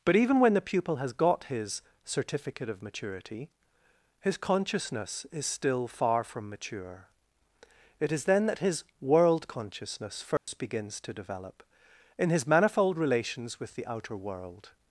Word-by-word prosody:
But 175 - +6
even 245 +5 +7
when 240 -4 +8
the 195 - +4
pupil 175 -5 -1
has 135 -2 -4
got 170 +6 +3
his" 110 -7 -4 0.2
certificate 140 -3 -4
of 110 -4 -7
maturity" 100 -3 -9 0.7
his 195 -1 0
consciousness 190 - -2
is 150 -5 -5
still 125 -4 0
far 115 0 +2
from 110 -2 -10
mature; 95 -3 -11 0.9
it 150 0 0
is 155 -5 0
then 200 +3 +5
that 215 - 0
his" 175 -4 0 0.2
world 165 +3 +6
consciousness" 110 -7 -8
first - - -2
begins 105 -2 -6
to - - -9
develop, 95 -2 -11 0.6
in 170 - +2
his 170 -3 +2
manifold 190 +3 +5
relations 120 -5 -1
with - - -10
the - - -7
outer 115 -2 -7
world. 90 -3 -11
135 Hz, 150 wpm, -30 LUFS, 105-175 Hz, 0.9 s, when